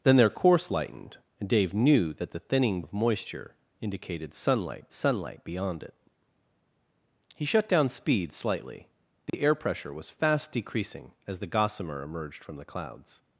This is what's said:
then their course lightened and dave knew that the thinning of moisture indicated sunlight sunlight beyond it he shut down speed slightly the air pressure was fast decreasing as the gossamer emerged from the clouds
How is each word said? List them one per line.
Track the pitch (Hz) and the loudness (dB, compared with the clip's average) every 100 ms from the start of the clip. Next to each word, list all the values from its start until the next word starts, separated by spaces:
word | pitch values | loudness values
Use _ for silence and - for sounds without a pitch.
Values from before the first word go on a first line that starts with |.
then | 135 131 | 8 8
their | 110 | 8
course | - 180 175 - | 6 6 6 2
lightened | 85 76 58 50 - _ _ | -2 -2 -8 -16 -20 _ _
and | 98 | 0
dave | 113 92 | 2 2
knew | 98 135 139 82 | 2 4 6 4
that | 73 87 | -4 -8
the | 101 | -8
thinning | _ 135 123 92 | _ 0 2 0
of | 80 | -4
moisture | 101 117 104 - 71 50 _ _ _ | -2 0 0 -6 -12 -14 _ _ _
indicated | 107 95 - 82 76 | -8 -6 -8 -8 -10
sunlight | - - 123 85 50 - | -4 -2 0 -2 -10 -14
sunlight | - 143 117 73 - | -4 -2 -2 -6 -10
beyond | - 90 95 82 | -10 -4 -4 -6
it | - _ _ _ _ _ _ _ _ _ _ _ _ _ _ | -10 _ _ _ _ _ _ _ _ _ _ _ _ _ _
he | - | -6
shut | 147 226 214 | 0 2 4
down | 170 135 | 2 2
speed | - - 117 85 | 0 0 0 0
slightly | - 117 92 62 50 - _ _ _ - | -4 -4 -2 -6 -14 -18 _ _ _ -10
the | - | 0
air | 143 | 0
pressure | 151 117 87 73 | 2 -2 -4 -8
was | 73 - | -10 -12
fast | - 156 151 - | -2 0 0 -2
decreasing | 123 - 117 95 69 65 _ - | -6 -2 -4 -4 -10 -16 _ -12
as | 92 | -8
the | 92 | -2
gossamer | 110 107 - 85 71 | 0 0 -2 -8 -8
emerged | 71 82 76 - | -8 -8 -10 -12
from | - 73 | -14 -14
the | |
clouds | 73 92 73 58 64 - _ | -10 -10 -10 -12 -20 -20 _